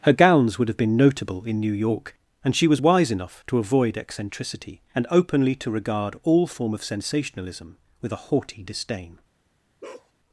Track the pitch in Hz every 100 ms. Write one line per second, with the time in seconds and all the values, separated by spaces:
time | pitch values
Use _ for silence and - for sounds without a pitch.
0 | - 135 175 160 117 98 113 107 110 113
1 | 139 131 101 95 113 107 107 101 110 113
2 | - _ _ _ 139 - 165 143 151 180
3 | 147 101 90 - - 123 101 135 120 110
4 | - - 104 - 127 - - 90 _ 131
5 | 120 175 175 143 131 131 127 110 104 107
6 | 104 - - 165 175 - 117 107 - 104
7 | - 151 135 - 92 - 82 - _ _
8 | 117 110 - 139 - - 98 107 - 104
9 | 85 85 _ _ _ _ _ _ - 494
10 | _ _ _